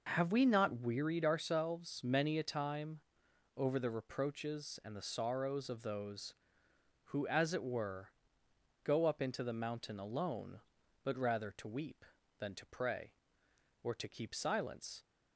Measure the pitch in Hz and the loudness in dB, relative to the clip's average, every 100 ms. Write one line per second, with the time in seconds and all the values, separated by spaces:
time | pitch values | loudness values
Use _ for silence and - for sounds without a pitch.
0 | - - 170 226 269 208 196 120 120 120 | 0 2 4 6 8 8 6 4 0 2
1 | 151 170 156 160 - 160 165 170 170 - | 2 4 4 2 2 2 2 -4 -6 -6
2 | 123 135 147 156 151 151 143 147 151 156 | 2 4 4 2 0 -2 -2 -2 -6 -10
3 | _ _ _ _ _ - 135 131 120 113 | _ _ _ _ _ -2 0 2 0 -2
4 | - - 139 143 147 151 143 - 107 104 | -4 -2 -2 -2 -6 -6 -8 -12 -10 -8
5 | - - 117 131 135 139 131 117 113 104 | -6 -2 0 0 0 -2 -4 -4 -2 -2
6 | 104 101 - - _ _ _ _ _ _ | -4 -8 -12 -14 _ _ _ _ _ _
7 | _ 143 139 147 160 170 127 123 101 95 | _ -2 2 2 2 0 -2 -2 -2 -6
8 | 98 _ _ _ _ _ _ _ - 151 | -12 _ _ _ _ _ _ _ 2 4
9 | 165 147 131 123 120 113 117 117 - 104 | 4 2 -2 -2 -2 0 -2 -4 -6 -8
10 | 101 123 175 107 98 98 _ _ _ _ | -4 -2 -2 -4 -8 -14 _ _ _ _
11 | 135 127 123 113 107 - 107 120 156 - | -4 0 2 2 -2 -8 -8 -6 -8 -12
12 | - _ _ _ 104 95 - - 127 95 | -20 _ _ _ -8 -8 -16 -4 -2 -2
13 | - _ _ _ _ _ _ _ 120 117 | -6 _ _ _ _ _ _ _ -6 -6
14 | 104 - 113 - 156 214 151 - - - | -8 -8 -8 -4 -2 -2 -4 -8 -12 -14
15 | _ _ _ | _ _ _